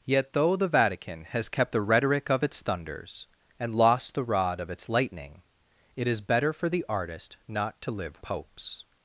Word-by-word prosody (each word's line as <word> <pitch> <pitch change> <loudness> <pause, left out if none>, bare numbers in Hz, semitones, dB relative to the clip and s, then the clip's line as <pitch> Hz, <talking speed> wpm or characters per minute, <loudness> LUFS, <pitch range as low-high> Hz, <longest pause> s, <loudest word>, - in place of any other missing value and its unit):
Yet, 135 0 +2
though 160 +5 +4
the 195 0 +1
Vatican 90 - +2
has 115 +5 -2
kept 130 -3 0
the 115 - +1
rhetoric 135 +8 +3
of 135 +1 +2
its 150 - 0
thunders, 85 -5 -6 0.3
and 115 -2 -4
lost 115 +2 +5
the 140 - -1
rod 95 -6 0
of 90 0 -7
its 90 0 -6
lightning, 95 - -2 0.6
it 120 -1 -2
is 115 -3 +1
better 120 +9 +2
for 170 +2 -2
the 175 0 -1
artist 85 -6 -5
not - - -4
to - - -5
live - - -8
Popes. - - -5
115 Hz, 185 wpm, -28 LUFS, 95-135 Hz, 0.6 s, lost